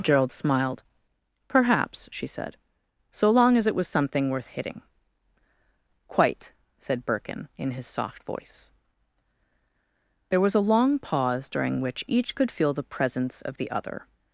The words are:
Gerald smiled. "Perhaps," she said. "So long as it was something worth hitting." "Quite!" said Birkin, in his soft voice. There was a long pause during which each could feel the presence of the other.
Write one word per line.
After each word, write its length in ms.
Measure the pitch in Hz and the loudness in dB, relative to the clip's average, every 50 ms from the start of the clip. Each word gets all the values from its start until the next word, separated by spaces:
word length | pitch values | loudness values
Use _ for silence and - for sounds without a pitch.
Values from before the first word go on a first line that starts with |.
Gerald 300 | - - 147 135 131 127 | 4 4 4 4 4 2
smiled. 540 | - - - 151 135 131 135 131 123 - _ _ _ _ _ _ _ _ _ _ _ _ _ | -2 -4 0 2 2 2 2 -2 -4 -8 _ _ _ _ _ _ _ _ _ _ _ _ _
"Perhaps," 600 | _ - 262 247 240 226 147 - - - - - - | _ 2 2 4 4 2 2 0 -4 -6 -16 -16 -14
she 140 | - - - | -10 -10 -10
said. 300 | - - - - - - _ _ _ _ _ _ _ _ _ _ _ | -10 -8 -10 -10 -10 -12 _ _ _ _ _ _ _ _ _ _ _
"So 180 | - - - 208 | -2 2 4 6
long 280 | 226 247 240 247 247 | 6 6 6 6 6
as 100 | 233 202 | 4 2
it 80 | 214 196 | 2 0
was 120 | 180 175 | -2 -4
something 420 | - - 160 143 139 - 143 139 135 | 0 0 0 0 2 0 -2 -2 0
worth 180 | 131 131 - | -2 -4 -6
hitting." 340 | - - 131 - - - - _ _ _ _ _ _ _ _ _ _ _ _ _ _ _ _ _ _ _ _ _ _ _ _ _ | -8 -10 -8 -8 -8 -10 -12 _ _ _ _ _ _ _ _ _ _ _ _ _ _ _ _ _ _ _ _ _ _ _ _ _
"Quite!" 440 | _ - - 160 - - _ - - _ _ _ _ _ | _ 2 2 2 2 2 _ -14 -20 _ _ _ _ _
said 280 | _ - - 131 123 123 | _ -6 -4 -4 -4 -2
Birkin, 440 | - 113 104 _ - - - - - _ | -2 -2 -2 _ -10 -10 -10 -12 -14 _
in 160 | - 147 135 | -8 -6 -6
his 140 | 123 131 123 | -6 -6 -10
soft 380 | - - - 113 104 - - _ | -8 -8 -6 -8 -8 -10 -14 _
voice. 480 | - - - - - - - - _ _ _ _ _ _ _ _ _ _ _ _ _ _ _ _ _ _ _ _ _ _ _ _ _ _ _ _ _ _ _ _ _ | -10 -10 -10 -10 -14 -20 -20 -20 _ _ _ _ _ _ _ _ _ _ _ _ _ _ _ _ _ _ _ _ _ _ _ _ _ _ _ _ _ _ _ _ _
There 100 | 185 185 | 2 2
was 160 | 190 202 196 | 2 4 2
a 40 | 214 | 2
long 400 | 202 208 220 226 254 269 285 269 | 2 4 4 4 4 2 2 -2
pause 500 | - - 170 139 131 127 123 127 139 - | -2 -2 -2 0 0 0 -2 -4 -6 -6
during 320 | - 139 131 127 131 127 | -4 -4 -2 -2 -2 -2
which 220 | 131 127 - - - | -4 -4 -6 -8 -6
each 280 | - 220 240 247 - - | -2 0 0 0 -2 -2
could 160 | - 269 233 | -2 -2 -2
feel 200 | - - 160 147 | 0 0 0 0
the 120 | 143 143 135 | 0 -2 -6
presence 580 | _ - - 139 127 - 131 127 127 - - | _ -4 -2 -2 -2 0 -2 -4 -4 -6 -8
of 160 | - - 139 | -10 -10 -6
the 120 | - 131 - | -6 -8 -4
other. 360 | - - - - - - - _ _ _ _ _ | -4 -6 -6 -6 -12 -12 -14 _ _ _ _ _